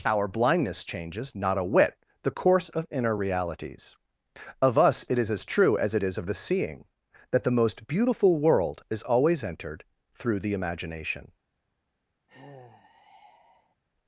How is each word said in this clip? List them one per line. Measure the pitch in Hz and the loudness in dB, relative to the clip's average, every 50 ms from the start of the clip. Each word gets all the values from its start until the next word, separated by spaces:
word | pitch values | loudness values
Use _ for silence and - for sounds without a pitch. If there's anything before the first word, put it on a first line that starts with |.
| - | 2
Our | 113 110 104 101 | 2 2 2 0
blindness | 98 95 113 117 131 165 180 139 98 85 - - | -2 0 2 2 4 4 2 0 -2 -4 -6 -8
changes | - - 92 82 85 85 104 135 135 - | -8 -8 -8 -8 -8 -8 -8 -10 -8 -6
not | 101 98 95 95 | -4 -2 0 0
a | 98 90 | 0 -2
whit | 92 120 185 - - - _ _ _ _ _ - | 2 4 4 4 4 0 _ _ _ _ _ -4
the | 135 | -4
course | - - - 180 185 185 175 - | -4 2 2 4 4 4 0 -2
of | - 160 165 _ | -6 -8 -8 _
inner | - 135 120 113 | -4 -2 -2 0
realities. | 110 104 98 95 92 90 90 85 82 - 76 69 65 - - - - _ _ _ _ _ _ _ _ - - - - _ | -2 -2 -2 -2 -2 -2 -2 -4 -6 -8 -10 -12 -12 -14 -16 -16 -18 _ _ _ _ _ _ _ _ -20 -20 -20 -2 _
Of | 135 131 113 135 | 0 2 4 6
us | 175 160 127 - - - | 4 4 4 0 -2 -2
it | 127 120 | 0 0
is | 117 101 | 0 0
as | 110 92 - | -2 -4 -4
true | - - - 190 151 110 | -2 2 4 4 4 4
as | - 101 104 104 | 2 0 0 0
it | 104 | 0
is | 95 95 92 | -2 -2 -4
of | - 90 | -4 -6
the | 90 98 | -6 -4
seeing | - - - 185 196 135 78 73 - - _ _ _ _ _ _ _ _ _ | -4 -2 -2 -2 -2 -2 -6 -8 -14 -18 _ _ _ _ _ _ _ _ _
that | - 123 | -2 0
the | - 127 | 2 2
most | 123 120 117 110 - - - | 2 2 2 2 0 -6 -8
beautiful | - 147 190 240 254 233 - - 185 170 151 | -4 -2 0 0 0 0 4 4 2 4 4
world | 143 160 143 104 87 76 73 - - _ | 4 4 4 4 2 -2 -4 -10 -10 _
is | 113 104 | -8 -8
always | - - 120 123 139 165 175 143 | -2 0 2 2 4 2 0 0
entered | 120 92 80 - - 78 76 - - _ _ _ _ _ | -4 -8 -8 -10 -10 -12 -12 -12 -16 _ _ _ _ _
through | _ - - 120 107 98 | _ -6 -2 -2 -2 0
the | 90 104 | -2 -2
imagination. | 101 95 92 85 87 90 - 82 80 80 78 - - - - - _ _ _ _ _ _ _ _ _ _ _ _ _ _ _ _ _ _ _ _ _ 135 135 143 139 131 123 120 113 _ _ _ _ _ _ _ _ _ - - _ _ _ _ _ _ _ _ _ _ _ _ _ _ _ | -2 -2 -2 -4 -6 -6 -8 -10 -10 -10 -8 -8 -8 -10 -12 -20 _ _ _ _ _ _ _ _ _ _ _ _ _ _ _ _ _ _ _ _ _ -20 -20 -20 -20 -20 -20 -20 -20 _ _ _ _ _ _ _ _ _ -20 -20 _ _ _ _ _ _ _ _ _ _ _ _ _ _ _